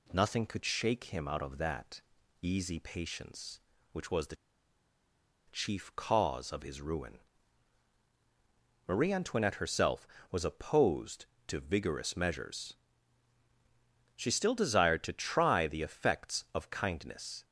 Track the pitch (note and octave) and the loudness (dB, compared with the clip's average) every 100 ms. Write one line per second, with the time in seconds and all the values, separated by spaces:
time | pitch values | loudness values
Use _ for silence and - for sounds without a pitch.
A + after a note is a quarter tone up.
0 | _ F2 G#2 A#2+ A2 G#2+ - - A2+ A#2+ | _ 2 4 2 -2 -4 -2 0 0 -2
1 | - E2+ C#2+ D2 C#2+ C2+ D#2+ C2 - - | -4 -6 -2 -4 -4 -4 -4 -4 -8 -20
2 | _ _ _ _ F2 F#2+ F2 D#2+ - F2 | _ _ _ _ -2 -2 -2 -6 -6 -8
3 | E2 - - - - - _ _ _ D#2+ | -6 -8 -12 -14 -14 -16 _ _ _ -10
4 | - E2+ D2+ - _ _ _ _ _ _ | -2 -2 -2 -10 _ _ _ _ _ _
5 | _ _ _ _ _ - - G2 - - | _ _ _ _ _ -8 -4 -4 -6 -10
6 | - A2 F2 B1+ C2 D2+ D#2 C#2 D2 D#2+ | 2 4 4 0 -8 -8 -8 -8 -4 -4
7 | A#1+ G1+ _ _ _ _ _ _ _ _ | -4 -16 _ _ _ _ _ _ _ _
8 | _ _ _ _ _ _ _ _ - F#2+ | _ _ _ _ _ _ _ _ -2 2
9 | E3+ F#2+ - A#2+ G2+ - E2 - E2 B1+ | 2 2 0 2 2 2 -4 4 4 2
10 | - - - F#2 E2 - - D3+ A#2 C#2 | -8 -20 -6 -2 -2 -4 4 6 6 4
11 | A1 - - _ - D2+ C#2+ G2+ G2 C#2 | -6 -14 -18 _ -8 -6 0 0 2 -2
12 | - - F2 C2+ - - - - _ _ | -4 0 0 0 -8 -10 -12 -16 _ _
13 | _ _ _ _ _ _ _ _ _ _ | _ _ _ _ _ _ _ _ _ _
14 | _ - B2 - G#3 A#3+ F3+ G2+ E2+ E2 | _ -4 -2 2 2 2 4 6 6 4
15 | - - - - E3 G2+ D#2+ D#2 D2+ - | -2 -6 0 4 6 4 2 0 -6 0
16 | A#2+ E2 - - - - - - G2+ E2 | 0 0 -4 -8 -6 -8 -6 -4 -4 -4
17 | - - - - _ | -8 -12 -12 -12 _